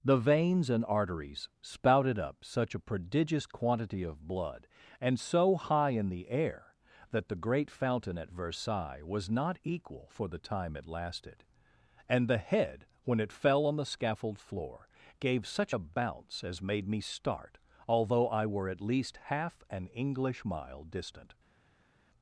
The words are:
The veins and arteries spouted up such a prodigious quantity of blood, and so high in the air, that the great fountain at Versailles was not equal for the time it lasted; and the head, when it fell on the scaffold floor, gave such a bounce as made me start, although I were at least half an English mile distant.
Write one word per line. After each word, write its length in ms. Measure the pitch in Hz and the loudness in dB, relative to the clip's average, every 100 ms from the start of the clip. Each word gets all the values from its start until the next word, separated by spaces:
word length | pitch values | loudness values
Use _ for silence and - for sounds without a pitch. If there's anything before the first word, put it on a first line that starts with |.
The 140 | 131 135 | 6 4
veins 540 | 120 151 175 185 131 | 6 6 6 4 4
and 120 | 113 | 2
arteries 600 | 113 104 98 85 71 73 - _ | 4 2 2 -2 -6 -12 -14 _
spouted 560 | - - 127 131 131 107 | -18 2 6 8 6 0
up 260 | 73 - | -2 -6
such 300 | - - 113 | -6 -2 -2
a 60 | - | -4
prodigious 680 | - 104 87 143 156 156 | -4 -6 0 0 2 0
quantity 560 | - - 117 117 110 98 | -2 -4 0 0 -2 -4
of 260 | 87 76 78 | -4 -6 -6
blood, 380 | 92 80 62 - - - - | -4 -4 -8 -16 -20 -20 -4
and 200 | 127 127 | 0 0
so 360 | - 175 185 | 2 4 4
high 360 | 185 - 151 147 | 4 2 2 4
in 180 | 117 101 | 2 0
the 180 | 90 - | -4 -4
air, 460 | 123 147 - - _ _ - - | -2 -2 -4 -16 _ _ -20 -4
that 180 | 113 - | -4 -2
the 60 | |
great 340 | 92 110 135 147 | -4 0 2 0
fountain 480 | - 131 123 - 85 | -2 0 0 -2 -6
at 140 | 80 | -6
Versailles 720 | 87 85 82 - 104 80 65 | -6 -6 -4 -4 -2 -4 -8
was 260 | 80 104 92 | -4 -4 0
not 300 | 117 160 175 | 0 0 -4
equal 460 | - 170 - 67 - | -4 -6 -8 -16 -16
for 180 | - 98 | -6 -6
the 120 | 85 | -6
time 360 | - 98 85 | -4 -4 -2
it 120 | 73 80 | -6 -8
lasted; 560 | 82 87 - - - - _ _ _ _ - - | -6 -6 -8 -14 -20 -20 _ _ _ _ -20 0
and 180 | 123 120 | 2 4
the 120 | 117 | 0
head, 480 | - 208 92 65 - _ | 2 2 2 -4 -20 _
when 160 | - 117 | 0 0
it 120 | 107 | 0
fell 320 | - 147 139 151 | 2 4 4 2
on 80 | |
the 100 | 151 | 0
scaffold 540 | 135 - 117 110 113 101 | -4 -2 -2 -2 -4 -6
floor, 500 | - 95 71 60 - - - - | -8 -6 -6 -10 -20 -20 -20 -4
gave 260 | 131 127 | 0 0
such 300 | - - 202 | 0 -4 -2
a 80 | 113 | -2
bounce 640 | 78 - 120 64 - - | -2 -2 -2 -4 -12 -8
as 180 | 90 90 | -8 -6
made 240 | 95 104 95 | -2 -2 0
me 140 | 107 | -2
start, 580 | - - 143 95 - - _ _ - | -4 -4 -4 -4 -8 -20 _ _ 0
although 400 | 117 107 120 120 | 2 4 4 4
I 180 | 110 107 | 2 0
were 220 | 101 95 | 0 -2
at 120 | 90 | -4
least 360 | 101 127 - - | 0 0 -2 -10
half 480 | - 143 165 - - | -6 -4 -4 -8 -12
an 200 | 98 92 | -10 -8
English 560 | 113 139 131 131 127 | -4 -4 0 -2 -2
mile 400 | 107 80 65 67 | -4 -4 -8 -14
distant. 500 | 78 92 - - - - _ _ _ _ _ _ _ _ | -8 -8 -8 -14 -20 -20 _ _ _ _ _ _ _ _